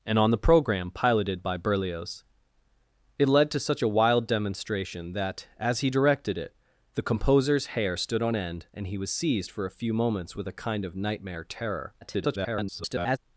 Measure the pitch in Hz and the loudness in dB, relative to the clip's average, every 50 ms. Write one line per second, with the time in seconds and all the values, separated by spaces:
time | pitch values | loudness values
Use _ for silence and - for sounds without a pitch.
0 | _ 104 107 110 107 110 117 110 - - 165 165 139 - 104 92 87 90 - - | _ 2 4 6 6 6 4 4 6 6 6 6 6 4 0 -2 -2 -6 -4 0
1 | - 123 117 107 101 98 95 90 90 95 90 87 85 107 101 98 95 92 85 82 | 2 2 4 4 2 0 -4 -4 -4 -6 -6 -2 0 0 0 0 0 -2 -4 -6
2 | 90 - - - _ _ _ _ _ _ _ _ _ _ _ _ _ _ _ _ | -8 -10 -14 -16 _ _ _ _ _ _ _ _ _ _ _ _ _ _ _ _
3 | _ _ _ - 143 135 135 143 151 151 - 143 - - 147 - 127 110 101 107 | _ _ _ 2 4 6 6 4 4 4 0 -4 -2 -2 -2 0 0 2 4 4
4 | 110 117 120 120 117 - 120 107 104 101 98 - - - 110 98 95 - - 90 | 4 6 4 2 2 0 -2 -2 0 -4 -4 -6 -6 -4 -4 -4 -4 -6 -8 -10
5 | 85 87 90 101 98 95 92 - - _ _ - 107 120 123 - 139 131 127 135 | -10 -8 -6 -4 -4 -4 -6 -10 -16 _ _ -4 -2 -2 0 0 -2 0 2 4
6 | 135 147 143 - - 110 90 85 78 - _ _ _ _ _ _ _ _ _ - | 4 4 2 2 -2 -4 -4 -4 -6 -10 _ _ _ _ _ _ _ _ _ -6
7 | - - 117 110 - 139 139 139 131 143 147 139 - - - 123 107 92 87 85 | 0 0 0 2 6 6 6 6 6 4 0 0 -2 -4 -4 -2 -2 -2 -2 -4
8 | - - 117 110 113 117 113 104 92 85 85 87 - _ _ 101 101 90 101 98 | -4 -4 -2 0 0 0 0 -2 -2 -4 -6 -8 -10 _ _ -8 -6 -6 -4 -4
9 | 98 - - - 170 160 127 101 90 - - - 98 92 - _ 120 113 110 113 | -4 -4 -4 -2 0 0 0 0 -2 -6 -6 -6 -6 -6 -6 _ -2 -2 0 2
10 | 117 117 110 95 87 - - - 92 95 - - - 117 110 104 95 90 85 95 | 2 2 0 -2 -4 -6 -8 -8 -8 -8 -10 -6 -6 -4 -4 -2 -4 -6 -6 -4
11 | 98 104 110 95 98 95 90 82 80 _ - - 120 110 98 78 67 - _ _ | -4 -4 -4 -4 -8 -10 -10 -10 -10 _ -10 -8 -6 -4 -4 -6 -8 -10 _ _
12 | - - - 101 87 151 - 95 92 117 113 104 104 98 - - 104 - - 123 | -18 -6 -6 -2 -2 -2 -2 -2 -4 -2 -2 -4 -4 -4 -6 -10 -10 -6 -4 -2
13 | 101 113 135 - _ _ _ | 0 0 -2 -2 _ _ _